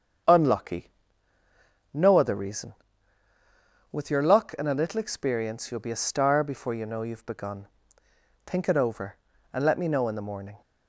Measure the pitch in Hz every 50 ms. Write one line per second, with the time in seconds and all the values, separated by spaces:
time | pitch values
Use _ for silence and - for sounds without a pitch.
0 | _ _ _ _ _ - 175 170 156 135 110 98 - - 87 87 - _ _ _
1 | _ _ _ _ _ _ _ _ _ _ _ _ _ _ _ _ _ _ - 143
2 | 175 196 196 165 135 120 101 104 101 98 104 - - 107 107 _ _ _ _ _
3 | _ _ _ _ _ _ _ _ _ _ _ _ _ _ _ _ _ _ - 151
4 | 143 - 147 139 143 156 196 220 - - - - 147 147 139 135 160 170 - 220
5 | 214 - - - - 139 123 113 113 110 113 - - - 120 113 107 117 113 -
6 | - - - 143 135 139 143 151 147 147 135 - - 127 117 113 110 107 113 113
7 | 113 113 117 - _ - 110 - - 101 101 98 101 _ _ _ _ _ - _
8 | _ _ _ _ _ _ _ _ _ - - 180 175 - 170 151 127 117 107 -
9 | 98 98 - _ _ _ _ _ _ _ - 127 139 156 - - 180 160 151 135
10 | 123 113 107 107 101 104 101 98 98 101 104 - _ _ _ _ _